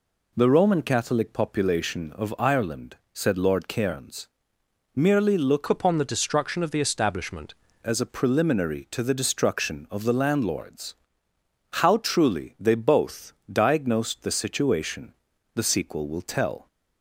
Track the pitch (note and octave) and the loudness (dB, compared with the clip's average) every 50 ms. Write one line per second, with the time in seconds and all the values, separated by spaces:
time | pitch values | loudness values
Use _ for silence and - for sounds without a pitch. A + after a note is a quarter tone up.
0 | _ _ _ _ _ _ _ A2+ B2 B2+ C3 D#3+ G3 G#3+ G3+ D#3+ - - C#3 A#2 | _ _ _ _ _ _ _ 2 4 6 6 6 6 6 2 0 0 0 0 0
1 | A#2 - B2+ A2+ G#2+ - _ - A2 - - G#2+ G2 F#2 F2 E2+ E2 - - F2+ | 0 0 0 0 0 -2 _ -4 -4 -2 0 0 0 2 0 0 -2 -4 -6 -6
2 | E2 D2+ - - G#2+ G#2 G#2+ - A#2 C3 C#3+ C3+ G#2+ E2 D2 B1+ B1 B1 - _ | -8 -8 -6 -6 -6 -6 -4 -2 0 0 2 0 -2 -4 -6 -10 -12 -16 -18 _
3 | _ _ _ - - G#2+ F#2 F2+ F2+ F#2+ F#2+ F2+ E2 - - B2 G#2+ F#2 D#2+ C2+ | _ _ _ -2 0 0 0 2 2 2 2 2 -2 -4 -4 -2 -2 -2 -4 -6
4 | B1 A1 - - - _ _ _ _ _ _ _ _ _ _ _ _ _ _ B2+ | -12 -16 -16 -18 -18 _ _ _ _ _ _ _ _ _ _ _ _ _ _ 2
5 | D3+ F#3+ G3+ G3+ G#3 G#3 G3+ F3 C#3 C3 C#3+ C#3+ - - G#3 - - F#3 E3+ D#3 | 4 4 4 4 4 2 2 2 2 2 2 0 2 -2 -2 2 2 2 2 2
6 | C#3 - A2+ - - - - D3+ C#3+ - - F3 E3+ D#3 D3 D3+ C#3+ - - - | 0 -2 -2 -4 -2 0 0 -2 -2 -2 -4 -4 -4 -2 -2 -2 -2 -2 0 0
7 | A2+ G#2 F2+ F2+ - - - D#2+ D2+ - - _ _ _ _ _ - - A#2 A2+ | 0 0 0 -2 -8 -8 -10 -10 -12 -14 -20 _ _ _ _ _ -4 -4 -2 -2
8 | B2 - - - - B2 B2+ D3+ E3+ E3 C3 G2 F2 D#2+ D2+ C#2+ C2+ _ - - | -2 -6 -2 0 0 2 4 4 2 2 2 2 0 -2 -4 -6 -8 _ -6 -4
9 | A#2 B2+ C3+ C3 C3 - - - - G#2 - - - - E2 C#2+ D2 - G2+ G#2 | -2 -2 -2 -2 -2 -4 0 2 0 0 0 -2 -6 -6 -6 -10 -10 -8 -8 -2
10 | G#2+ A#2 A#2+ B2+ C3+ C#3+ D3 D3 A#2+ F2+ D#2 B1+ - F2+ - - - - - _ | 0 0 0 2 0 0 0 0 0 -2 -4 -6 -8 -12 -16 -14 -14 -14 -14 _
11 | _ _ _ _ _ _ _ _ _ _ _ _ _ _ - - - E3+ G3+ A3+ | _ _ _ _ _ _ _ _ _ _ _ _ _ _ -2 2 4 4 4 4
12 | - - - - D#3 C3 F#2 D2+ C2 B1+ _ _ G2 A2+ A2+ A#2 A2+ C3+ D3+ A#2+ | 0 0 2 4 4 4 2 -2 -6 -10 _ _ 2 2 2 4 4 4 4 4
13 | C#2+ - - - - - _ _ _ - G2 A#2 G#2+ B2+ D3+ D#3+ C3+ B2+ A2+ A2 | 2 0 -8 -16 -18 -20 _ _ _ -4 0 2 2 2 2 0 0 0 0 0
14 | A#2 - - _ - G2 - - - G2+ - - C#3+ C#3 G#2 D#2 D#2+ - - - | 0 -4 -8 _ -6 -4 -4 -4 -6 -6 -4 -2 0 2 2 0 -2 -6 -10 -12
15 | B1+ - _ _ _ _ _ _ _ _ _ A#2 A2 - - G2+ E2+ _ - D#2 | -14 -18 _ _ _ _ _ _ _ _ _ -4 -2 0 0 -2 -2 _ -6 -6
16 | D2+ D2 D#2 F2 - - - C#3 A#2+ D2 G#1 - - _ _ _ _ _ _ _ | -6 -4 -6 -8 -8 -6 -2 -2 -2 -2 -4 -10 -16 _ _ _ _ _ _ _